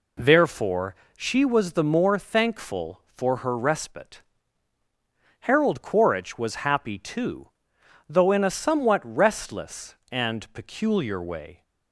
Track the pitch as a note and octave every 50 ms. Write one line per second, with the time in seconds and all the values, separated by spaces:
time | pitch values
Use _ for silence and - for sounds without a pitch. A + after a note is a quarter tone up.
0 | _ _ _ - A#2+ C#3 D3+ E3+ E3+ D3+ - - A#2 G2 F2+ F2+ F#2 F#2+ - _
1 | _ _ _ _ - - - B3+ C#4 C4+ A#3+ A3+ G3+ F3 - F3 D#3 D3+ D#3 E3
2 | F3+ G3 G3+ F#3+ - - - A3 A3+ E3 D3 - - - G2+ F2+ E2 D#2+ F#2 _
3 | _ _ _ - B2+ B2+ C3 B2+ - B2+ B2 A#2 A2+ C#3+ D#3 - - - _ -
4 | - _ - - _ _ _ _ _ _ _ _ _ _ _ _ _ _ _ _
5 | _ _ _ _ _ _ _ _ - - B3+ D4+ D4 A#3 D#3 B2 - - - G#3
6 | A3+ E3 G#2 F#2 F#2 - - - A2+ A2+ - - - C#3+ C#3+ C#3+ _ A#2 G2+ F#2+
7 | - - - A#3 B3 - D#2+ C2 C#2+ _ _ _ _ _ _ _ _ _ - _
8 | _ - D3+ F3+ F3+ F#3+ G3+ G3+ G3 F#3+ - - - D4+ D#4+ D4+ C4 A#3 G3+ F3
9 | - A#2 A2 C3 F#3+ A3 G3+ - - - A2 F#2 D#2+ - - - - - - _
10 | _ _ B2 B2+ A#2+ A2+ A2+ A2 - - _ - - - - - G#3+ A3 G#3+ G3+
11 | C#3+ G#2+ G2 F#2 F2 E2+ E2+ D#2 D2+ D#2 F2 _ _ _ _ _ _ _